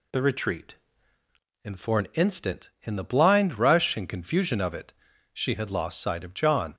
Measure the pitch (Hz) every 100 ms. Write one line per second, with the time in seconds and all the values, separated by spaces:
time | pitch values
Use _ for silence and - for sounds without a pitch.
0 | _ 131 139 135 - 85 - - _ _
1 | _ _ _ _ _ _ 110 92 - 110
2 | 95 - 196 - - 78 - _ - 101
3 | 92 127 170 202 196 104 123 160 - -
4 | 92 95 87 170 185 107 90 82 - _
5 | _ _ _ - - 101 101 95 82 -
6 | 104 85 87 - 151 139 85